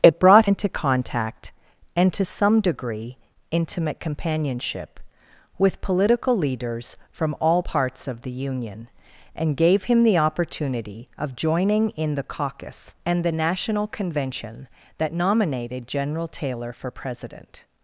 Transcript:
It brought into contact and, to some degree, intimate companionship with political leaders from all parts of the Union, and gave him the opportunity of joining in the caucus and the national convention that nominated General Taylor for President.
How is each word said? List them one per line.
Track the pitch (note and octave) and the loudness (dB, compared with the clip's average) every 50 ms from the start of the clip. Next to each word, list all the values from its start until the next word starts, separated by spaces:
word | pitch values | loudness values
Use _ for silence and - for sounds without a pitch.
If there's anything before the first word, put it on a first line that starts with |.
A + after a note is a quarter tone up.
| - | 8
It | E3+ D#3 - | 8 6 8
brought | F#3 F#3 G3 A3 G#3+ | 8 8 8 8 8
into | G3+ G3+ - - G3 | 6 0 0 -2 -4
contact | - - - C#3 C3 B2+ B2 - - B2 A2 A2 - _ - - - _ _ _ _ _ - _ _ | -4 -2 0 2 2 2 0 -2 -2 -2 -2 -4 -6 _ -16 -18 -18 _ _ _ _ _ -20 _ _
and, | F3 F#3 F#3 | 2 2 2
to | - - F#3+ | 2 0 -2
some | - - - G3+ G#3 A3 A3+ | -2 0 0 2 4 4 4
degree, | G3 F#3 D#3+ - B2+ A#2+ A2 G#2+ A2+ A#2+ B2+ - _ _ _ _ _ _ | 4 2 -2 -2 -6 -6 -6 -6 -8 -10 -12 -16 _ _ _ _ _ _
intimate | - E3+ E3 - - F3 E3 D#3 D3+ _ | -2 -2 -2 -2 -2 -2 -2 -2 -4 _
companionship | - D#3 D3+ - - E3+ D#3 D#3 D3+ C#3+ B2 A#2+ - - - F#2 D#2+ - _ - - - _ _ _ _ - _ _ _ _ - | -6 -6 -6 -4 -2 -2 -2 0 -2 -2 -2 -4 -6 -6 -6 -8 -10 -10 _ -16 -16 -16 _ _ _ _ -20 _ _ _ _ 2
with | F#3+ G3 - - | 2 2 2 0
political | - - F#3 F3+ G3 G3+ A#3+ A#3 - C4 B3 | -2 0 2 2 4 4 2 2 2 0 0
leaders | G3+ D#3+ C#3 C3 A2+ B2 A#2+ A#2 A#2 A#2+ - - - - _ | 2 2 0 -2 -2 -4 -6 -6 -6 -8 -10 -14 -16 -20 _
from | _ - E3 D3+ D#3 - | _ -4 -2 -2 -2 0
all | - D#3+ E3+ F3+ | 2 2 2 2
parts | F3 - - D3+ C3 C3 - - - | 0 0 0 0 0 0 -4 -6 -8
of | C#3 A#2+ A#2 - | -8 -8 -8 -8
the | B2+ | -8
Union, | B2 B2+ C3+ C#3 C3 B2+ A#2+ G#2+ F#2+ G#2 A#2 - _ - - - - - - - - | -6 -6 -4 -4 -4 -4 -6 -6 -8 -12 -14 -16 _ -20 -20 -20 -20 -20 -20 -18 -6
and | - D#3+ D#3 C#3+ | -2 -2 -2 2
gave | B2+ D#3+ E3+ F#3 G3+ - | 4 4 4 4 4 2
him | - A#3+ A#3 A#3 | 2 4 4 6
the | A3+ G3 | 6 6
opportunity | E3+ D3+ D#3 - - E3+ - - - D3+ C#3 B2+ A#2+ A2 G#2+ G2+ A2+ B2 _ _ | 4 2 2 0 -2 -4 -4 -2 -4 -2 -2 -2 -4 -6 -8 -12 -12 -14 _ _
of | - C#3+ C#3 B2+ | -6 -6 -6 -4
joining | - - D#3+ D#3+ E3+ F#3 G3+ G#3+ G#3+ A3 A3 | -2 0 0 2 2 2 2 2 2 2 0
in | - - D#3+ D3+ D3 | 0 -2 -2 -2 -2
the | C#3 C3+ | -2 -4
caucus | - - - D3 C3+ - - - - - - - - - _ _ | -6 -4 -4 -4 -4 -4 -10 -14 -14 -14 -14 -16 -16 -18 _ _
and | F3 F3 F3 E3 | 0 0 2 2
the | E3+ | 0
national | D#3+ D#3+ D#3+ E3 F#3 F#3 - - G#3 G#3 G#3 | 0 0 0 0 -2 -2 -2 -2 -2 -2 -2
convention | G#3 - - G3 F3+ D3+ D3 C3+ C3 C3 - - G#2+ A2+ B2 C3+ - - _ - _ _ | -4 -4 -4 -4 -2 -2 -2 -2 -2 -6 -8 -10 -12 -12 -14 -16 -18 -20 _ -20 _ _
that | - D#3+ D3+ E3 | -4 -4 -2 0
nominated | E3+ F3 F#3+ G#3+ A3+ G#3 E3 C#3 B2 A#2+ A#2 B2+ B2+ A#2 | 0 0 2 2 2 2 0 0 -4 -4 -6 -6 -8 -8
General | - - C#3 C#3 C#3+ D3+ E3 E3+ | -4 -4 -2 -2 -2 -2 -4 -6
Taylor | D#3+ - - D#3 C3+ B2+ A#2 A#2+ A#2+ - | -6 -6 -6 -4 -4 -4 -4 -6 -8 -8
for | - - B2+ | -8 -10 -10
President. | _ - - C3+ B2 - - A#2 - - - _ - - - _ _ _ | _ -8 -8 -8 -6 -6 -10 -12 -12 -16 -18 _ -20 -20 -20 _ _ _